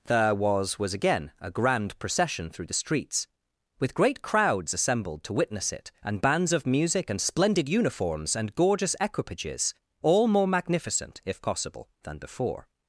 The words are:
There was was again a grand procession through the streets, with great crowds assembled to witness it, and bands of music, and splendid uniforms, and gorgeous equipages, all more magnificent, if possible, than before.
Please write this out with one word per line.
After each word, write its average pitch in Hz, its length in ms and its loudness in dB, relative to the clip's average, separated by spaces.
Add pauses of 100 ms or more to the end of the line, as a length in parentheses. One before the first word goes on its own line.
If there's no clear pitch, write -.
There 110 300 4
was 101 440 0
was 98 140 -2
again 101 460 0
a 90 120 -8
grand 110 480 0
procession 101 500 -2
through 85 180 -10
the - 60 -8
streets, - 540 -2 (520)
with 131 140 -2
great 254 280 2
crowds 139 520 2
assembled 92 500 -2
to - 100 -6
witness 107 380 -2
it, - 200 -14 (120)
and 104 180 -2
bands 165 320 2
of 160 120 0
music, 143 460 2
and 98 100 -2
splendid 175 480 2
uniforms, 92 680 0
and 110 200 -4
gorgeous 190 440 2
equipages, - 720 -4 (280)
all 196 260 4
more 202 200 4
magnificent, 170 800 -2
if 95 160 -4
possible, - 480 -6 (140)
than 76 140 -10
before. - 520 -6 (180)